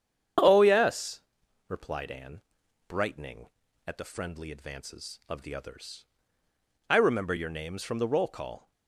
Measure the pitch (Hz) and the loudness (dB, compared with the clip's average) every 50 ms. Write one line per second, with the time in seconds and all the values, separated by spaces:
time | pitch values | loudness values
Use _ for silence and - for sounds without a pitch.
0 | _ _ _ _ _ _ _ - - 185 196 202 202 202 196 220 233 - - - | _ _ _ _ _ _ _ 6 8 8 10 10 8 8 6 6 4 2 0 -4
1 | - - - - _ _ _ _ _ _ _ _ _ _ 95 - - - 78 71 | -10 -10 -12 -14 _ _ _ _ _ _ _ _ _ _ -8 -8 -6 -6 -6 -6
2 | 71 67 65 65 65 65 78 101 _ _ _ _ _ _ _ _ _ _ 85 95 | -6 -8 -10 -12 -12 -14 -16 -18 _ _ _ _ _ _ _ _ _ _ -2 -2
3 | 101 110 - 73 73 65 60 57 58 _ _ _ _ _ _ _ _ - - - | -2 -2 -2 -8 -14 -14 -14 -16 -20 _ _ _ _ _ _ _ _ -12 -10 -10
4 | 85 - - - 92 87 85 78 80 78 73 69 - 73 69 69 - - - 71 | -12 -12 -8 -8 -8 -8 -8 -10 -10 -12 -12 -12 -12 -12 -12 -12 -14 -16 -16 -14
5 | - - - _ _ _ 85 71 71 73 71 69 - - - - - - - - | -14 -16 -16 _ _ _ -12 -10 -8 -10 -10 -10 -10 -12 -16 -16 -16 -16 -16 -18
6 | _ _ _ _ _ _ _ _ _ _ _ _ _ _ _ _ _ _ 151 220 | _ _ _ _ _ _ _ _ _ _ _ _ _ _ _ _ _ _ 4 6
7 | 233 165 123 107 95 87 90 80 82 80 80 78 78 82 92 98 - - 120 117 | 6 4 2 2 0 -2 -2 -2 -4 -6 -6 -8 -8 -8 -10 -10 -8 -6 -2 -2
8 | 120 113 135 165 190 - - - 71 62 113 - _ _ _ _ _ | -2 0 0 -2 -2 -2 -6 -10 -10 -10 -10 -14 _ _ _ _ _